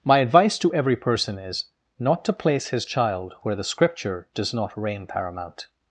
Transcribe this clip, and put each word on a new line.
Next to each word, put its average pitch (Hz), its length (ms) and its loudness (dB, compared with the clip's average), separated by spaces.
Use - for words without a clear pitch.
My 139 160 6
advice 165 400 6
to 170 140 2
every 135 220 2
person 113 420 -2
is, 95 280 -10
not 139 260 0
to 214 80 0
place 143 360 0
his 120 160 -2
child 95 580 -2
where 107 120 -2
the 98 80 -6
Scripture 101 720 0
does 104 200 -4
not 110 220 -6
reign 104 300 -6
paramount. 90 640 -8